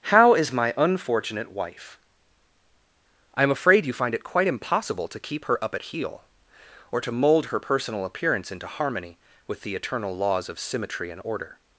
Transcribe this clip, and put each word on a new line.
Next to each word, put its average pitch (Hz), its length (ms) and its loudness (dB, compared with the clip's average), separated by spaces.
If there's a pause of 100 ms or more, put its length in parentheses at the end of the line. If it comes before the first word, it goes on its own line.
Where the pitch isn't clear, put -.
"How 233 280 8
is 147 180 2
my 120 260 0
unfortunate 120 720 0
wife? 90 480 -8 (1400)
I 135 80 4
am 139 80 4
afraid 180 340 4
you 127 80 -2
find 120 200 -2
it 113 100 -4
quite 185 240 0
impossible 123 600 -2
to - 120 -12
keep - 260 -8
her 120 180 0
up 110 120 -4
at - 180 -8
heel, 139 340 -8 (640)
or 120 100 -2
to 123 100 -4
mold 143 360 4
her 113 120 -2
personal 110 480 -2
appearance 117 460 -2
into 92 160 -10
harmony 92 520 -6 (280)
with - 160 -6
the 101 120 -6
eternal 101 400 -4
laws 95 340 0
of 85 100 -10
symmetry 98 520 -6
and 87 120 -12
order. - 380 -8 (180)